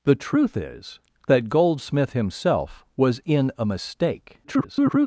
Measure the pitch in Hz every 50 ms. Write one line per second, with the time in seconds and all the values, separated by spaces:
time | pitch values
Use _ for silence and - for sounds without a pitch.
0 | _ 143 139 135 - - - 294 302 226 - 98 78 65 60 - - - - -
1 | _ _ _ _ _ - 139 127 120 107 123 156 175 170 160 135 - - 143 143
2 | 139 - - 123 110 95 - - - 180 143 90 69 - - - _ _ _ -
3 | 131 127 120 127 _ 170 151 143 135 131 - - 113 107 98 90 - - - _
4 | 170 160 131 117 _ - - _ _ - - 277 - - - - 285 262 - 277
5 | 294